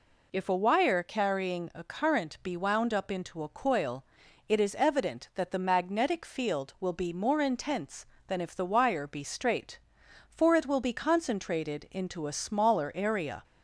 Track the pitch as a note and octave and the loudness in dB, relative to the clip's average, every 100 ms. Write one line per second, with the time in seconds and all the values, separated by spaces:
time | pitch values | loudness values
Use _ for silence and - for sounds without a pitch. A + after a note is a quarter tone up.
0 | _ _ _ F#3+ - F#3 G#3+ E4 E4+ F3+ | _ _ _ -6 0 2 4 4 4 2
1 | F3 A3 G3 G3 F#3 F3 E3+ D3+ - - | 0 0 2 2 -2 -4 -6 -10 -14 -2
2 | D#4 C#4 D#3 - F#3+ F3 G3 G#3+ A#3 G#3 | 2 2 -2 -8 -8 -4 0 2 2 0
3 | - F#3+ F3+ E3 D3+ - C4+ A#3+ C#3 B2+ | -2 -6 -6 -8 -8 -2 0 2 0 -4
4 | _ _ - _ _ G#3+ G3+ - D4 C#4+ | _ _ -20 _ _ 2 2 4 2 2
5 | F#3 B2 - - F3 F#3 F#3 F3+ F3+ G3+ | -2 -6 -10 -4 -2 -2 2 2 2 -2
6 | C4+ E4+ - - A#3+ D3+ C3+ - F#3 E3+ | 0 -2 -6 -4 -2 -2 -4 -4 -4 -2
7 | F3 E3+ A3 D4+ C#4 B3 - B3+ C#3 - | -4 -2 0 0 0 -2 -2 -4 -6 -14
8 | - _ - F#3 E3+ - F3+ G#3+ B3+ E3+ | -20 _ -6 -4 -4 -4 0 2 2 0
9 | C#3+ D3 C#3+ - B3 E3+ - - _ _ | -6 -10 -10 -2 0 0 -4 -20 _ _
10 | - - _ - E4 E4 C#4 C#4 B3 A#3 | -20 -20 _ 2 4 6 4 0 0 -2
11 | D4+ E4 E4 G3+ - E3 D3+ D3 - F#3+ | 2 2 2 -4 -2 -2 -2 -8 -8 -6
12 | F#3 F3+ D3 D3 - G#3 A3 G3+ D3 F3 | -6 -4 -6 -6 -4 2 4 4 0 -2
13 | G3+ G#3+ D3 F2+ _ _ | -2 -2 -4 -8 _ _